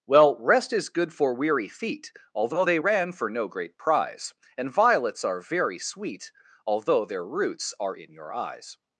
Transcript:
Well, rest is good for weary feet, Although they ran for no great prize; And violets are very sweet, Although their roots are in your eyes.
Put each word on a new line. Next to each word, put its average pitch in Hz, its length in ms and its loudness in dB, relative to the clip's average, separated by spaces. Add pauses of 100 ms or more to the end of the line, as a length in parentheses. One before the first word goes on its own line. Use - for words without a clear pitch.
Well, 143 340 8
rest 208 340 2
is 196 160 -2
good 165 240 -2
for 131 220 0
weary 139 340 0
feet, - 440 -8 (220)
Although 117 300 0
they 170 160 2
ran 175 340 0
for 110 180 -6
no 107 180 -4
great 87 300 -10
prize; - 560 -2 (240)
And 131 120 -6
violets 180 540 2
are 92 180 -2
very 123 380 -4
sweet, - 520 -12 (340)
Although 110 400 0
their 92 200 -6
roots 131 540 -4
are 95 160 -4
in 82 160 -20
your 80 220 -14
eyes. 82 440 -10 (220)